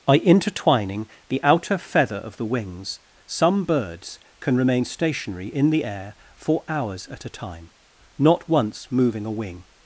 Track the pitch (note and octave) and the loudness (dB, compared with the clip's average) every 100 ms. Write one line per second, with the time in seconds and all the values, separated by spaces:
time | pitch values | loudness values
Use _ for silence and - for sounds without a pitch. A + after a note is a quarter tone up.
0 | - C#3+ - F#3+ G3+ - - B2 G2 G2+ | 4 4 6 6 4 0 2 2 0 -6
1 | A2 - _ C3 D3 E3 - F#3+ - E3+ | -8 -14 _ 0 4 2 2 -6 0 0
2 | A#2+ G2+ A2 - A2 B2 G2+ F2+ F#2+ - | 0 -4 -10 -8 -4 -4 -4 -10 -12 -14
3 | _ _ - - E3 G3 F#3 D3+ F#2+ E2+ | _ _ -12 0 2 2 0 -2 -2 -10
4 | - - _ _ - B2+ C3 B2 A#2 - | -14 -18 _ _ 0 2 4 2 -2 -2
5 | D#3+ C#3+ - F2+ F#2+ C#3+ D3 D#3 A#2 G2+ | -2 -2 -8 -8 -6 2 2 2 -2 -8
6 | F#2+ - - - - D#3+ - D#3 A2+ F#2+ | -12 -18 -20 -10 -2 -2 -2 -6 -4 -6
7 | - - A#2+ - G2+ E2 E2 _ _ _ | -12 -12 -12 -10 -12 -12 -18 _ _ _
8 | _ - D3 F3 - D#3+ A2 - - B2 | _ 2 4 4 2 0 0 -6 -4 0
9 | B2 A2 G#2+ G#2+ G#2 F2+ - _ | 2 0 -6 -6 -8 -10 -20 _